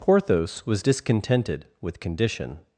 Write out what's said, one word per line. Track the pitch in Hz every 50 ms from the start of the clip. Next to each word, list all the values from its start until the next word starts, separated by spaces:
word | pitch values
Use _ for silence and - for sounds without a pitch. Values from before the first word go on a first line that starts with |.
Porthos | - - 190 202 196 - 98 82 82 82 - - -
was | - 110 98
Discontented | - 135 131 - - - 117 107 - - 127 123 113 - 78 73 - _ _ _
with | - 85 - -
Condition. | - 87 85 80 113 110 - - 73 60 82 85 _ _ _